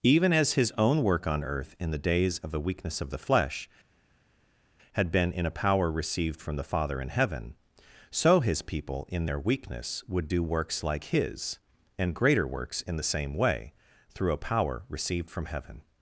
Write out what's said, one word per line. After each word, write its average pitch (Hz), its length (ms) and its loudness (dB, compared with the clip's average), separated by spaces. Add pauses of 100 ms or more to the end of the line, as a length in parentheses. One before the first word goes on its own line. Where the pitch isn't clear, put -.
Even 165 300 6
as 156 200 4
His 127 260 2
own 135 240 4
work 87 240 2
on 76 160 0
earth, 69 360 -6
in 85 120 -2
the 76 80 -2
days 87 400 2
of 85 100 -8
the 78 100 -2
weakness 82 420 -4
of 69 100 -6
the 71 80 -6
flesh, - 500 0 (1200)
had 90 180 0
been 90 200 4
in 87 140 -2
a 82 60 2
power 95 400 2
received 80 500 -2
from 76 160 -4
the 71 60 -4
Father 73 380 -2
in 67 80 -6
heaven, 82 460 -4 (560)
so 170 300 4
His 98 220 0
people, 69 480 -6
in 85 160 0
their 73 140 -2
weakness, 71 680 -4
would 87 220 -2
do 87 160 2
works 80 400 -2
like 76 220 -2
His, - 520 -2 (400)
and 90 160 0
greater 120 320 2
works 64 380 -6
in 85 140 -4
the 78 60 -2
same 71 320 -2
way, 78 380 -2 (400)
through 90 200 0
a 76 100 -4
power 80 440 -2
received 82 440 -4
from 80 160 -6
heaven. 76 360 -8 (180)